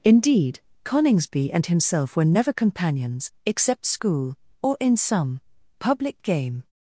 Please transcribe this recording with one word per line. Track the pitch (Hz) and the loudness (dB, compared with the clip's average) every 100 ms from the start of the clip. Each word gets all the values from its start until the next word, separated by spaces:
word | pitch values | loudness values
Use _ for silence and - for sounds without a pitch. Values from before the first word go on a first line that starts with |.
Indeed, | 220 233 277 247 135 - _ - | 6 6 6 2 0 -4 _ -18
Coningsby | - 277 302 196 151 139 139 | -4 0 2 2 0 -4 -2
and | 175 160 | -2 0
himself | 170 - 160 135 - | 0 0 -2 -2 0
were | |
never | 160 185 247 | 2 2 0
companions, | - 220 - 175 139 123 123 - _ | 0 -2 0 -4 -2 -6 -8 -10 _
except | - - - 254 | -6 -2 -2 -2
school, | - - 208 151 131 135 - _ | -6 -4 -2 -2 -4 -8 -20 _
or | 269 277 | -4 0
in | 262 233 | 0 0
some | - 202 139 131 - - - _ | 0 -2 -2 -6 -12 -20 -20 _
public | 220 277 277 - | -4 -2 -4 -6
game. | - 160 127 123 - _ | -4 -2 -4 -8 -12 _